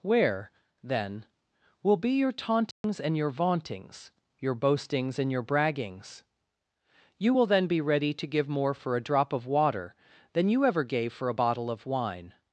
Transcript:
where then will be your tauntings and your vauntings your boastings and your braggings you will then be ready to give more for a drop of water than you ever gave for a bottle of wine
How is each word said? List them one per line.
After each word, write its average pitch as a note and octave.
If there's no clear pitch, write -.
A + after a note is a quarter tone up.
where D3
then A2
will G3+
be A#3+
your C4+
tauntings A3+
and D#3
your D3+
vauntings D#3+
your C3
boastings C3+
and C3+
your B2+
braggings C#3
you A#3
will B3
then F#3+
be E3
ready D3
to D#3
give D3
more C#3
for B2+
a A#2+
drop C#3+
of B2
water B2+
than F3
you B3+
ever F3
gave A#2
for B2+
a A#2+
bottle A#2+
of A2+
wine G#2